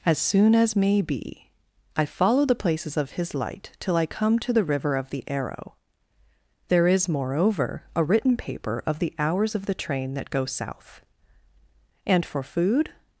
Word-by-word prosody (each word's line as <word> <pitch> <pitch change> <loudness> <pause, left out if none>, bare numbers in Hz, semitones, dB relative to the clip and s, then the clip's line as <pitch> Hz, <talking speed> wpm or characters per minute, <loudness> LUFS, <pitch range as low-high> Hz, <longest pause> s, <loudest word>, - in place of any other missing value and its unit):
"As 165 -3 +4
soon 210 +3 +5
as 230 -1 +4
may 200 0 +4
be. 145 - -7 0.4
I 155 - +2
follow 230 - +3
the 250 -3 +3
places 160 -7 -2
of 145 -2 -1
His 175 -1 -4
light 140 +7 -6
till 180 - -1
I 165 -1 +3
come 215 +7 +1
to 245 +1 -2
the 225 -2 +4
River 145 -3 -1
of 135 0 -4
the 140 -1 -6
Arrow. 140 -2 -6 0.9
There 175 -1 +5
is, 185 0 +3
moreover, 150 +5 0
a 165 - +3
written 225 - +3
paper 115 - -6
of 155 0 -2
the 170 - -2
hours 190 +9 0
of 195 -2 -3
the 195 - -1
train 135 -6 -4
that 135 - -6
go 135 -1 -1
south." 130 0 -8 1.0
"And 180 -3 +3
for 140 -2 -5
food?" 195 - +1
170 Hz, 175 wpm, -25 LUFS, 145-205 Hz, 1.0 s, soon